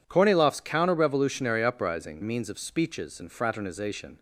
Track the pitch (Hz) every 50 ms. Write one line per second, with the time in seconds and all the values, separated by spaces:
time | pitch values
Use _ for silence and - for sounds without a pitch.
0 | _ _ - 170 196 214 196 170 151 139 - - _ - - 156 170 180 180 156
1 | 160 143 135 139 139 135 - - 135 120 113 113 113 123 123 - 104 87 85 82
2 | 80 85 76 78 101 110 117 120 110 104 95 - - - _ 165 165 160 - -
3 | 85 69 - - - 82 - - 120 113 110 110 101 95 82 101 104 107 101 -
4 | - 71 64 _